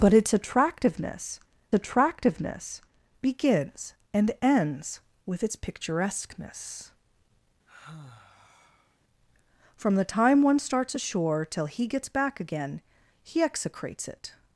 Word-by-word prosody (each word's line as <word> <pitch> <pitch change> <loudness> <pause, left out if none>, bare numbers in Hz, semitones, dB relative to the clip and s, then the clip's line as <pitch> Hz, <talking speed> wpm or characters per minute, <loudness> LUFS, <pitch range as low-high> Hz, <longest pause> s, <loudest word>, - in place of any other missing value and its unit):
But 205 +1 +9
its 220 0 +7
attractiveness 255 - +1 0.3
attractiveness 255 - +1 0.4
begins 265 +1 0 0.2
and 210 +2 +4
ends 160 - +2 0.3
with 180 -2 -5
its 220 -1 -1
picturesqueness. 180 +4 -6 2.8
From 205 -2 +1
the 195 - +3
time 245 +8 +6
one 285 0 +6
starts 260 0 -1
ashore 165 - -1
till 155 -1 -4
he 240 +10 -4
gets 270 +3 -4
back 275 -3 -1
again, 155 -6 -6 0.4
he 330 0 -1
execrates 315 - -3
it. - - -13
220 Hz, 100 wpm, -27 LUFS, 180-270 Hz, 2.8 s, But